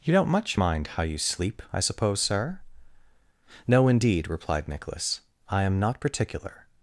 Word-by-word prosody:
'You 165 - +2
don't 190 -2 +5
much 200 - +1
mind 80 -6 0
how - - -3
you 80 -1 -4
sleep, - - -1
I - - -2
suppose, 100 -2 +1
sir?' 110 - 0 1.1
No, 130 +2 +7
indeed,' 115 -9 +3
replied 75 0 -4
Nicholas, 75 - -4 0.3
'I 95 +1 +1
am 95 0 +1
not 110 +5 0
particular. 145 - -5
105 Hz, 160 wpm, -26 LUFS, 85-130 Hz, 1.1 s, No